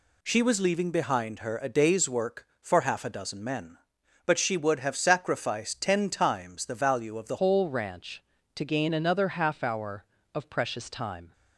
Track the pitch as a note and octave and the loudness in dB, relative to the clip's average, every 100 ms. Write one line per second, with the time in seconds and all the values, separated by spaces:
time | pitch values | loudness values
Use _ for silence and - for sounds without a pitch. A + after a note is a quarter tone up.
0 | _ _ - A3+ A#3+ G3+ F#3 E3 F3 E3 | _ _ 0 2 2 2 0 0 0 -2
1 | B2+ B2+ A2 G#2+ A2+ A2 C3+ D3 D3+ F#3+ | 0 -2 -2 -8 -6 -6 0 4 4 4
2 | C#3+ B2 A#2 - _ _ - F3 D3+ A2 | 2 0 -2 -8 _ _ 2 4 4 -2
3 | - G2+ F#2+ G2 A2 C3 E2+ - _ _ | -4 -8 -10 -8 -6 -6 -8 -20 _ _
4 | _ _ - E3+ - F#3 D3+ D3+ C#3 C3 | _ _ 2 2 2 2 2 2 -2 0
5 | - F3+ F3 C#3+ B2+ G#2+ A2 - - G3 | 4 4 2 -2 -2 -4 -8 -4 2 2
6 | G3+ - E3 G2+ F2+ F2 - A#2 C#3 B2+ | 2 2 2 2 -6 -12 -8 0 2 0
7 | A2 A2 G#2+ - F#3+ G3 F3+ C3 G2+ F2+ | -2 -10 -8 0 2 4 2 -2 -4 -8
8 | - - _ _ _ - C#3+ D3+ D#3 D#3+ | -14 -16 _ _ _ -10 -2 0 2 2
9 | E3 F3+ F#3+ F3 D#3 D3+ B2+ A2+ G#2 G2+ | 2 2 0 2 0 0 -2 -2 -4 -8
10 | _ _ _ D3+ - - A#2+ - - - | _ _ _ -10 -4 -4 -2 -6 -10 -8
11 | A2+ F2 F2 _ _ | -6 -8 -14 _ _